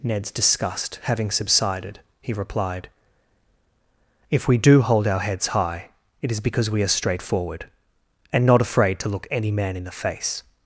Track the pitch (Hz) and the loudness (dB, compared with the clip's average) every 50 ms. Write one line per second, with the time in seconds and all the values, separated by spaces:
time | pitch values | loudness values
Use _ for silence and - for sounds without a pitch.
0 | - 120 110 104 95 - - - 104 - - - - 92 90 - - - - - | -2 -2 -4 -4 -4 -6 -4 -2 0 0 0 0 -2 -6 -4 -6 -10 -10 -12 -8
1 | - - 120 110 110 101 - - 107 101 - - 117 98 95 92 95 98 101 - | -4 -4 -2 -2 -2 -4 -2 -4 -2 0 0 0 0 -2 -4 -6 -8 -12 -14 -16
2 | _ _ _ _ - - 110 101 98 - - 113 98 92 90 92 - - _ _ | _ _ _ _ -8 -8 -6 -6 -6 -4 -4 -4 -4 -4 -6 -8 -12 -14 _ _
3 | _ _ _ _ _ _ _ _ _ _ _ _ _ _ _ _ _ _ _ _ | _ _ _ _ _ _ _ _ _ _ _ _ _ _ _ _ _ _ _ _
4 | _ _ _ _ _ _ 160 123 - - 127 117 - 143 143 139 117 123 117 107 | _ _ _ _ _ _ -2 0 4 4 2 6 8 8 8 8 6 4 2 2
5 | 104 104 95 95 98 107 98 90 - - - 107 90 85 85 82 - - _ _ | 2 2 0 0 -2 -4 -4 -4 -4 -2 0 0 0 0 -4 -8 -12 -16 _ _
6 | _ _ _ _ - 123 113 107 104 120 - 123 113 107 107 107 101 95 - - | _ _ _ _ -4 -4 -4 -2 -2 -2 0 0 0 0 0 0 0 0 0 -2
7 | - 107 90 90 - - 113 95 90 85 80 80 - - _ _ _ _ _ _ | 0 -2 -4 -4 -4 -2 -2 -2 -2 -4 -8 -10 -14 -18 _ _ _ _ _ _
8 | _ _ _ _ _ _ - 123 123 127 123 120 120 - - 131 107 95 95 - | _ _ _ _ _ _ 0 2 6 6 6 6 4 2 2 2 2 2 2 -2
9 | - 107 101 95 - - 151 123 107 107 104 104 101 95 92 92 90 90 - - | -4 -4 -4 -6 -6 -6 -6 -4 -2 0 0 0 -2 -2 -4 -6 -10 -10 -10 -6
10 | - 95 80 - - - - - - _ _ _ _ | -6 -6 -4 -4 -6 -6 -6 -8 -12 _ _ _ _